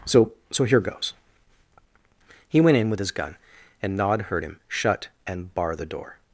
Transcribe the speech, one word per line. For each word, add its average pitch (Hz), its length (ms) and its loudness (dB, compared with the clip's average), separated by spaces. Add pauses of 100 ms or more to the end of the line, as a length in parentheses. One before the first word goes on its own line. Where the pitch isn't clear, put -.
So 113 280 4 (180)
so - 120 -2
here 123 160 4
goes." - 340 -6 (1400)
He 156 120 4
went 160 160 6
in 110 120 2
with 107 100 -2
his 98 120 -4
gun, 78 240 -8 (460)
and 98 140 -2
Nod 101 280 0
heard 87 200 -4
him 78 240 -12
shut - 420 -2 (180)
and 90 280 -10
bar 82 220 -2
the 82 100 -8
door. - 340 -12 (140)